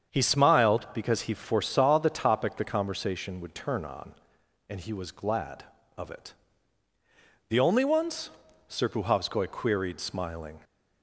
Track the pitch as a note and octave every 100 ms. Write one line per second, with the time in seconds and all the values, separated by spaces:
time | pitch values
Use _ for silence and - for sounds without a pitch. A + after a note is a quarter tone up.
0 | _ C#3 B2+ C#3 D3 D3+ A2+ A2 - -
1 | G#2+ A2+ - G#2 - A2 - - C3+ D#3
2 | D#3 - B2+ A2 G#2+ - G#2+ G#2+ G2 F#2+
3 | G#2 F2+ - F2+ E2 - - G#2+ D2+ C2+
4 | - - _ _ _ _ - G2 G#2+ G2+
5 | F2+ - G2+ A2 C#2+ C2+ - _ _ -
6 | F2+ - - - _ _ _ _ _ _
7 | _ _ _ _ _ A2+ C#3 A3+ C#4 D#4+
8 | E4 - - - _ _ _ - A#2 A#2
9 | G2+ G#2 - A2 F#2 - A#2+ G2+ F#2 F2
10 | - F#2 F2 E2 D#2+ E2 _ _ _ _